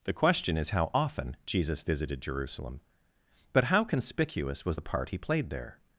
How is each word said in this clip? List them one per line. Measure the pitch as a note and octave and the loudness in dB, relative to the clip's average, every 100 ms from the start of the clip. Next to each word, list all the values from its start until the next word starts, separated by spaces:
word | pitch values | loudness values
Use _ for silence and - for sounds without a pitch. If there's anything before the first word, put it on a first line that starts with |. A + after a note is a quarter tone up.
The | - | -4
question | F#2 D#3+ F3+ - D#2+ | 2 4 4 2 2
is | D2+ | 2
how | F#2+ E2 | 2 2
often | C3+ D3 - C2 B1+ | 2 0 -4 -6 -8
Jesus | - F#2+ D2+ D#2+ | -2 0 2 0
visited | - D2+ D2 C#2 | 0 0 0 -4
Jerusalem, | - C2+ C2+ - C2 C2 _ _ _ _ _ _ _ | -4 -4 -4 -6 -8 -10 _ _ _ _ _ _ _
but | C3 | 2
how | B2 F#3+ | 4 2
conspicuous | A3 C3 - - D#3 - C#2 C#2 | 4 0 0 0 0 0 -2 -2
was | - | -2
the | D#2+ | -4
part | - - - | -2 -2 -2
he | - | -6
played | - D#3 B2+ | -2 -2 0
there. | C3 A2+ - _ | -6 -8 -16 _